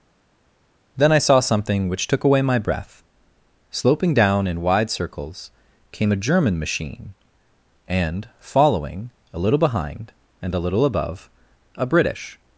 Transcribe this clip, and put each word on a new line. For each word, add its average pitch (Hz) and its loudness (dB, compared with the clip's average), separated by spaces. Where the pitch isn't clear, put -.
Then 147 4
I 156 6
saw 135 4
something 101 0
which - -4
took - 0
away 139 4
my 131 0
breath. - -4
Sloping 160 0
down 98 4
in 85 -4
wide 98 2
circles - -8
came 104 0
a 98 0
German 123 2
machine, - -8
and, 90 -2
following, 104 0
a 85 -8
little 110 2
behind 110 -4
and 90 -4
a 90 -2
little 92 0
above, 87 -4
a 127 -4
British. - -2